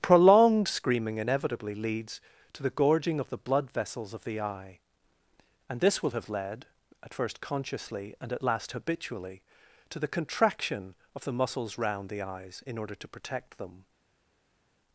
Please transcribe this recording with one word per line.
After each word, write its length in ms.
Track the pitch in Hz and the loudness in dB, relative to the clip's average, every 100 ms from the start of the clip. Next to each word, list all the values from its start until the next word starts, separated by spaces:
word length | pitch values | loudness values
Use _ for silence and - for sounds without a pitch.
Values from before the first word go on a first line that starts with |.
Prolonged 640 | - 175 180 208 233 220 196 | 8 10 12 10 8 6 2
screaming 500 | - 123 120 110 110 | -2 0 2 0 -2
inevitably 580 | 110 135 - 120 104 | 0 0 -2 -4 -6
leads 460 | 104 110 113 110 - - _ _ | -4 -4 -4 -6 -16 -18 _ _
to 100 | - | -6
the 60 | 135 | -6
gorging 480 | - 143 160 170 156 | 2 4 4 2 -2
of 100 | 131 | -4
the 80 | 131 | -8
blood 320 | - 139 135 | 0 0 0
vessels 440 | - 104 131 104 | -6 -4 -8 -10
of 100 | 113 | -8
the 180 | - 107 | -6 -4
eye; 380 | 104 98 95 95 _ _ _ _ _ _ _ _ _ | -4 -6 -12 -20 _ _ _ _ _ _ _ _ _
and 100 | 120 | 0
this 220 | 180 - | 2 2
will 100 | 151 | -2
have 160 | 117 101 | -4 -4
led, 380 | 104 98 117 - _ _ - | -6 -4 -10 -16 _ _ -20
at 100 | - | -14
first 260 | - 117 - | -4 -4 -4
consciously 760 | - 139 135 135 - 107 101 - | -6 -6 -4 -8 -8 -10 -10 -12
and 140 | 117 | -8
at 100 | 123 | -2
last 280 | 127 113 - | 0 0 -4
habitually, 720 | 127 139 165 - 104 92 95 _ _ - _ _ | -6 -4 -4 -6 -8 -8 -12 _ _ -20 _ _
to 100 | 143 | -6
the 80 | 139 | -4
contraction 880 | - 156 - 220 - - 117 95 - _ | -4 -6 2 2 2 -6 -6 -8 -16 _
of 80 | - | -10
the 80 | - | -6
muscles 460 | 123 127 135 113 - | 0 0 0 -6 -2
round 320 | 110 101 98 | -2 -2 -6
the 120 | 104 | -6
eyes 420 | 95 92 95 - | -6 -8 -12 -14
in 120 | - 113 | -10 -8
order 180 | 104 | -8
to 120 | 101 - | -10 -12
protect 500 | - - 131 _ - | -14 -8 -8 _ -12
them. 280 | 92 92 _ _ _ _ _ _ _ _ _ _ _ | -12 -12 _ _ _ _ _ _ _ _ _ _ _